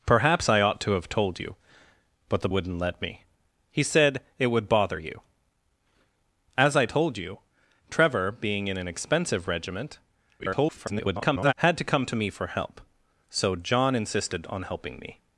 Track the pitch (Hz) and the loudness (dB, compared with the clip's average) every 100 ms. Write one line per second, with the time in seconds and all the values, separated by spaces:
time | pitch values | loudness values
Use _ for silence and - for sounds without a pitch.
0 | - 120 151 170 - 107 101 - - 98 | 6 6 6 2 4 4 4 2 -2 -2
1 | - - 98 87 - - _ - _ _ | -2 -2 -2 -4 -12 -14 _ -20 _ _
2 | _ _ _ 98 98 95 90 87 87 - | _ _ _ -2 0 -2 -2 -4 -4 -4
3 | 90 - _ _ _ _ _ - 143 165 | -10 -10 _ _ _ _ _ -4 2 4
4 | 147 131 _ _ 123 117 104 110 98 87 | 4 2 _ _ 0 2 4 2 2 -4
5 | 80 - _ _ _ _ _ _ _ _ | -10 -14 _ _ _ _ _ _ _ _
6 | _ _ _ _ _ - 143 143 120 147 | _ _ _ _ _ 2 4 4 2 2
7 | 160 113 85 98 _ _ _ _ _ - | 0 -4 -10 -12 _ _ _ _ _ 2
8 | 160 117 92 117 107 101 101 92 87 85 | 4 4 -2 -2 -2 -2 -2 -4 -6 -8
9 | - 151 175 104 87 85 90 92 147 - | -2 0 0 -2 -2 -4 -4 -8 -10 -14
10 | _ _ _ _ 95 - 156 - - 107 | _ _ _ _ -4 0 0 -2 -6 -2
11 | 98 95 156 135 131 - 165 165 - 147 | -2 0 -2 2 2 4 2 2 0 0
12 | 123 117 104 - 90 - - - - _ | 0 -2 -2 -4 -4 -4 -6 -10 -20 _
13 | _ _ _ - 104 90 87 123 131 123 | _ _ _ -2 0 -2 0 2 2 0
14 | 104 104 - 90 - 98 92 87 73 - | -2 -4 -4 -8 -6 -10 -6 -8 -8 -12
15 | - - _ | -16 -18 _